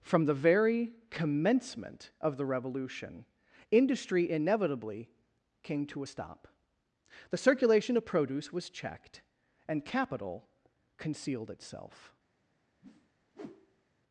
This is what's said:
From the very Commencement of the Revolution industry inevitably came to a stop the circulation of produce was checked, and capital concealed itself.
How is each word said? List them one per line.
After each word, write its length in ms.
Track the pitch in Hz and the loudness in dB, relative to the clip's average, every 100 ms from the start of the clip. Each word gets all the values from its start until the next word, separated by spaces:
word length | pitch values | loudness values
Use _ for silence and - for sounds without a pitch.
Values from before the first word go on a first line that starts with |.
From 240 | - 175 | 2 4
the 80 | 147 | 4
very 580 | 139 160 190 220 233 233 - _ | 4 4 6 4 2 -2 -8 _
Commencement 1000 | - 160 147 170 254 - 123 92 - - _ | -4 0 2 4 2 0 -12 -12 -14 -20 _
of 160 | 156 139 | -4 -2
the 80 | |
Revolution 800 | 135 127 131 131 131 - - 85 - _ _ - - | -2 -2 -2 -6 -6 -8 -12 -14 -18 _ _ -20 4
industry 600 | 226 269 262 - 180 175 | 6 6 2 2 2 2
inevitably 800 | 160 156 220 175 131 110 104 117 _ _ _ _ _ | 0 2 2 2 0 -6 -8 -12 _ _ _ _ _
came 240 | - 147 | -4 -4
to 180 | 143 147 | -4 -6
a 40 | |
stop 420 | 135 - 82 - - _ _ _ _ _ _ - - | -8 -10 -12 -14 -20 _ _ _ _ _ _ -20 -8
the 60 | 180 | 2
circulation 600 | 254 285 233 220 208 | 2 4 6 4 4
of 100 | 240 | 0
produce 480 | 226 180 139 139 - | 2 0 0 -2 -6
was 180 | 175 - | -10 -8
checked, 520 | - 107 - - - _ _ _ _ - | -10 -10 -12 -18 -20 _ _ _ _ -6
and 180 | 156 147 | -6 -2
capital 640 | 254 262 120 98 87 _ _ _ _ _ _ | -4 -2 -4 -6 -10 _ _ _ _ _ _
concealed 540 | 156 - - 127 110 | -8 -6 -6 -6 -8
itself. 640 | 92 - - - - - _ _ _ _ _ _ _ - - _ _ _ - - - _ _ _ _ _ | -14 -14 -16 -16 -20 -20 _ _ _ _ _ _ _ -20 -20 _ _ _ -16 -16 -16 _ _ _ _ _